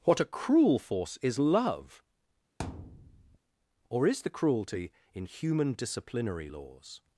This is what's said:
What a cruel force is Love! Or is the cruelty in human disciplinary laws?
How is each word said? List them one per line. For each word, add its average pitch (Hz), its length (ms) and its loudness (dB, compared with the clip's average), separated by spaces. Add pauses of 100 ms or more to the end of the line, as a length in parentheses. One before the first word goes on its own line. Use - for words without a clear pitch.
What 170 160 4
a 156 60 0
cruel 262 540 4
force - 420 -4
is 123 160 -2
Love! 147 640 0 (1900)
Or 120 160 2
is 240 160 2
the - 80 -6
cruelty 107 640 0 (240)
in 95 100 -6
human 151 480 0
disciplinary 110 760 -6
laws? 69 540 -16 (160)